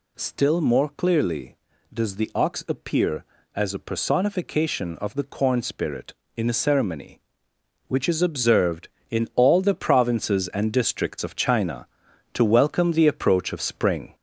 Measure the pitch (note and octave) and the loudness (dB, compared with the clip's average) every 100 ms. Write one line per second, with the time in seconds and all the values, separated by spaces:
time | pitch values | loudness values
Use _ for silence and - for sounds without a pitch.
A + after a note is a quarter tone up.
0 | _ - - - C#3+ E3+ C#3+ A#2+ C#3+ - | _ -14 -12 0 0 2 2 2 0 -2
1 | F3+ E3+ G2 D#2 B1+ _ _ _ _ A2 | 0 2 0 -2 -8 _ _ _ _ -6
2 | A2 G2 G#2+ G#2+ D#3 - - C#3 - C3+ | -4 -2 -4 0 -2 -4 -8 -8 -2 0
3 | F#2 D#2 _ _ _ - G#2 F#2+ - F2+ | 0 -2 _ _ _ -4 -4 -4 -8 -8
4 | - D3 G#3 F#3+ - D3+ D#3+ - F2 E2+ | -2 0 0 -4 -4 -4 -2 -4 -6 -6
5 | G#2 C3+ C#3 - C3 B2 - - D#2+ C2+ | -6 -6 -8 -2 0 0 -4 -6 -6 -6
6 | - - _ - A#2 A2+ - C#3+ G#2+ D#2 | -12 -20 _ -4 -2 0 0 0 0 -6
7 | - - _ _ _ _ _ _ _ C3+ | -12 -20 _ _ _ _ _ _ _ -2
8 | - D#3+ F3 C#3+ A#2 G#2+ F2 E2 - _ | 0 0 0 0 4 4 4 -2 -12 _
9 | _ A2+ A2+ - B2+ F3 G3 F#3+ - C3+ | _ -4 0 4 4 4 2 -2 2 2
10 | A#2+ A#2 - G2 F2+ G2+ A2 A#2+ A#2 - | 4 0 0 -2 0 -2 0 0 -2 -2
11 | E2+ - F2+ - - A#2 F#2 B1+ - _ | -6 -4 -8 -4 0 0 0 -6 -12 _
12 | _ _ _ - A2+ A2+ D3 - F3 D#3+ | _ _ _ 0 4 4 4 2 0 4
13 | D3+ - G#2+ F#2 - F2 - - G#2 E2 | 2 2 2 2 0 -8 -8 -2 0 0
14 | A#1+ _ | -8 _